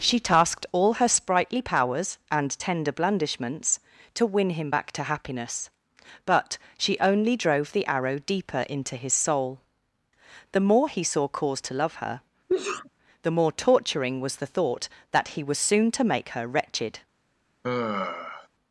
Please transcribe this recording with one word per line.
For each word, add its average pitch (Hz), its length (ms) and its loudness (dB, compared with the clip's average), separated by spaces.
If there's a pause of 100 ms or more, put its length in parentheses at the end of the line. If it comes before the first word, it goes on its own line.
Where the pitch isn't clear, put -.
She - 180 2
tasked 170 520 4
all 190 220 4
her 240 140 2
sprightly 190 540 2
powers 143 560 0 (140)
and 143 280 0
tender 160 360 -2
blandishments 160 880 -2 (340)
to 233 100 2
win 196 260 0
him 156 200 -4
back 143 240 -2
to 143 120 -6
happiness; 131 680 -6 (560)
but - 320 2 (220)
she 196 180 0
only 208 380 2
drove 147 380 0
the 202 120 0
arrow 135 320 -2
deeper 180 440 -4
into 135 340 -6
his 123 180 -4
soul. 135 460 0 (920)
The 196 80 2
more 220 300 6
he 175 140 -4
saw 143 240 0
cause 139 340 -4
to - 140 -8
love 156 220 -2
her, 113 240 -6 (1000)
the - 80 -2
more 165 220 2
torturing 131 720 2
was 131 160 -4
the 143 120 -6
thought 143 400 -2 (220)
that - 260 0
he 160 60 -6
was 143 160 -2
soon 220 320 2
to - 120 -2
make 147 260 0
her 120 180 -6
wretched. 123 540 -4 (1700)